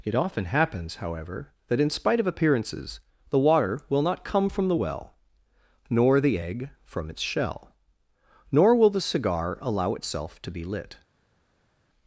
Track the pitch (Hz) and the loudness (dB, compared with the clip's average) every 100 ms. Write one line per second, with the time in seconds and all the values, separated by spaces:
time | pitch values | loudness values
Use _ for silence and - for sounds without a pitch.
0 | - 117 180 - 90 127 160 92 82 - | -2 -2 -2 -4 -2 0 0 -2 -10 -8
1 | 85 82 80 - 143 _ _ 123 147 - | -6 -6 -8 -10 -12 _ _ 0 0 0
2 | 214 233 190 - 160 131 107 - - - | 0 0 0 0 2 2 0 -8 -10 -16
3 | _ _ _ 139 143 160 101 123 - 139 | _ _ _ 2 4 4 2 -2 -2 0
4 | 156 185 - 202 196 - 185 165 87 69 | 0 -2 -2 0 0 0 0 0 0 -4
5 | - _ _ _ _ _ _ _ _ 117 | -10 _ _ _ _ _ _ _ _ 2
6 | 123 139 143 92 85 113 139 _ _ - | 4 4 2 -2 -6 -8 -10 _ _ -10
7 | 80 - - 156 117 - - _ _ _ | -8 -8 -6 -4 -4 -6 -16 _ _ _
8 | _ _ _ _ _ 135 202 240 214 196 | _ _ _ _ _ 4 6 6 6 4
9 | - 160 107 85 85 87 131 101 92 104 | -2 -2 0 0 -2 -4 -4 0 0 -2
10 | - 78 76 - - 85 85 101 - - | -6 -8 -8 -10 -12 -10 -6 -8 -10 -20
11 | _ _ _ _ _ _ _ _ _ _ | _ _ _ _ _ _ _ _ _ _